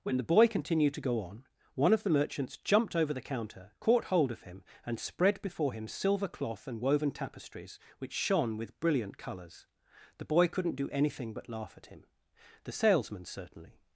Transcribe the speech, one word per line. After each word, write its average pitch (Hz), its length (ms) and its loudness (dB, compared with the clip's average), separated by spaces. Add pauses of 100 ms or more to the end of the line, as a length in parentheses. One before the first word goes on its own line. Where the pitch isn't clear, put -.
When 127 140 0
the 127 60 0
boy 190 240 6
continued 156 480 0
to 139 60 -6
go 123 200 0
on, 101 240 -12 (300)
one 156 180 6
of 220 80 2
the 202 80 -2
merchants 143 480 0
jumped 214 380 2
over 156 180 2
the 127 80 -4
counter, 107 580 -6
caught 233 260 4
hold 151 260 2
of 110 120 -8
him, 92 200 -14 (200)
and 117 160 -4
spread - 440 0
before 151 300 -2
him 110 140 -8
silver 196 400 -2
cloth 113 400 -6
and 117 140 -6
woven 143 300 2
tapestries, - 640 -10 (220)
which - 120 -8
shone 123 460 0
with 110 220 -8
brilliant 139 400 0
colours. 92 480 -12 (500)
The - 80 -10
boy 175 220 6
couldn't 170 280 -2
do 139 140 -4
anything 139 460 -2
but - 140 -10
laugh 110 280 -8
at - 100 -20
him. - 180 -18 (580)
The - 80 -8
salesman 120 540 2
certainly 87 560 -14 (140)